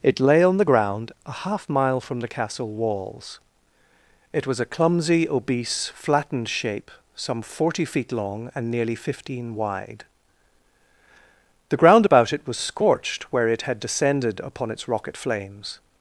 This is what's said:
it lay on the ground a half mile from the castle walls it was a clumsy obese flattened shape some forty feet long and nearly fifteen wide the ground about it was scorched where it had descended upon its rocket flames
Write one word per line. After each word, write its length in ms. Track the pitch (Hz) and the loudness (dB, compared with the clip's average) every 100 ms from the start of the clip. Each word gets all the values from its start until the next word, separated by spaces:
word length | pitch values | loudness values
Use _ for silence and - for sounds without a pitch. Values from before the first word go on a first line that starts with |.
it 160 | 143 - | 4 4
lay 240 | 131 156 | 4 6
on 140 | 180 190 | 6 4
the 80 | |
ground 480 | 180 123 104 101 113 - - | 4 4 4 -4 -8 -14 -12
a 60 | |
half 360 | - 185 208 - | -8 -6 -6 -2
mile 300 | 139 135 131 | 0 2 0
from 220 | - 123 | -4 -8
the 80 | 117 | -6
castle 400 | - 107 - 117 | -6 -6 -6 -8
walls 720 | 107 113 101 95 - - - _ _ _ _ _ _ _ _ _ | -2 -2 -2 -6 -12 -18 -20 _ _ _ _ _ _ _ _ _
it 140 | 151 135 | -4 -2
was 140 | 123 | -2
a 40 | |
clumsy 640 | 117 - 165 175 160 170 160 | -4 2 2 2 2 2 2
obese 640 | 135 - 123 117 - - | -2 -2 -4 -4 -6 -8
flattened 540 | - - 147 143 131 113 | -8 0 0 0 -6 -4
shape 440 | - 117 104 - - _ | -4 -4 -6 -10 -20 _
some 260 | - - 117 | -12 -6 -6
forty 420 | 107 - 160 165 | -6 -2 -2 0
feet 300 | 156 147 117 | -2 -2 -4
long 360 | 117 101 104 120 | -4 -4 -6 -8
and 160 | - 117 | -6 -4
nearly 240 | 120 113 | -2 -2
fifteen 600 | 117 - 135 - 127 120 | -4 -6 -8 -10 -10 -8
wide 500 | 107 107 95 104 113 - _ _ _ _ _ _ _ _ _ _ _ _ _ _ _ _ | -4 -4 -4 -8 -16 -20 _ _ _ _ _ _ _ _ _ _ _ _ _ _ _ _
the 80 | 143 | 6
ground 280 | 165 220 | 8 8
about 280 | 202 131 113 | 8 6 6
it 160 | 147 - | -2 -6
was 120 | 117 | -6
scorched 760 | - - 208 139 - - - | -6 0 2 2 -2 -8 -4
where 160 | 127 113 | 0 2
it 140 | 113 | 0
had 160 | - 110 | -2 -6
descended 600 | 117 - 139 143 120 98 | -6 0 2 2 0 -4
upon 300 | - - 117 | -10 -6 -6
its 160 | 110 - | -6 -4
rocket 300 | 110 - - | -4 -4 -8
flames 640 | 135 107 98 101 101 - _ _ | -4 -4 -6 -14 -16 -16 _ _